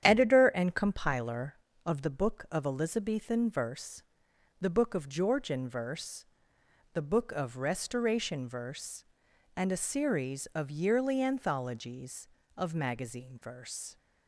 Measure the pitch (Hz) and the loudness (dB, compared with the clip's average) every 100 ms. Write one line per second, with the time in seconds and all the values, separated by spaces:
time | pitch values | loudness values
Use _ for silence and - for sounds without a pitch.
0 | 202 220 240 262 262 - 180 - 202 - | 8 8 8 8 8 6 0 2 0 0
1 | 156 131 117 117 139 - _ _ 170 151 | 0 0 -2 -4 -6 -10 _ _ -4 -2
2 | 147 135 202 - - 160 143 135 165 226 | -2 2 0 0 -4 -2 -2 -2 0 0
3 | 202 214 - 233 233 147 117 135 - - | -2 -4 0 0 2 0 -2 -4 -12 -14
4 | _ _ _ _ _ _ 185 175 233 185 | _ _ _ _ _ _ 0 2 2 0
5 | 139 139 196 269 - 131 127 123 117 156 | -4 0 2 2 0 -4 -2 -4 -4 -6
6 | - - - _ _ _ _ _ _ 160 | -8 -12 -16 _ _ _ _ _ _ -6
7 | 143 214 - - 131 127 139 185 - 247 | 0 0 0 -4 -4 -2 -2 -2 -2 0
8 | 233 233 - 151 123 123 120 143 - - | 2 0 -2 -4 -4 -6 -8 -10 -12 -14
9 | _ _ _ _ _ - 185 185 - 277 | _ _ _ _ _ -2 0 0 -2 0
10 | 294 175 131 135 - 160 143 151 185 240 | 2 2 0 -6 -6 -6 -4 0 2 2
11 | 262 262 262 262 190 139 127 117 120 127 | 2 2 2 0 0 0 -2 -6 -8 -10
12 | 131 - - _ _ - 175 160 131 117 | -12 -14 -16 _ _ -4 -2 0 -2 -2
13 | 120 120 127 127 - 123 120 - - - | -6 -8 -12 -14 -12 -12 -12 -10 -10 -14
14 | _ _ | _ _